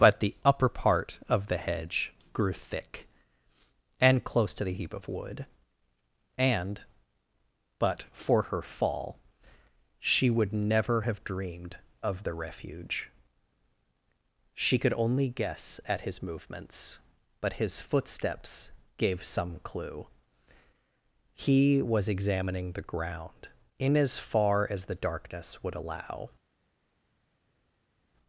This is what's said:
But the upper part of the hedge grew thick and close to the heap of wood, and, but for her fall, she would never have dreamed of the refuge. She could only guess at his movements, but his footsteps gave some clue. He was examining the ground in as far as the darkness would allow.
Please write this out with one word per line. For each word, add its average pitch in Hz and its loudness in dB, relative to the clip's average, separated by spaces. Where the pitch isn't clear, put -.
But 110 8
the 101 0
upper 135 4
part - 2
of 104 2
the 87 -2
hedge 85 -4
grew 98 0
thick - -10
and 131 6
close 110 0
to - -4
the 95 -2
heap 92 -6
of 101 -10
wood, 101 -6
and, 104 0
but 95 0
for 113 2
her 90 -4
fall, - -4
she - 2
would 110 2
never 107 2
have 110 -2
dreamed 87 -6
of 101 -4
the 85 -2
refuge. 82 -8
She - 2
could 120 2
only 123 2
guess - -4
at 101 -2
his - -6
movements, - -6
but 101 0
his - -2
footsteps - -2
gave 95 0
some 87 -2
clue. 76 -8
He 139 4
was 110 2
examining 92 0
the - -6
ground 82 -8
in 135 4
as 143 4
far 104 2
as 98 -2
the 92 -4
darkness 85 -6
would 87 -2
allow. 82 -8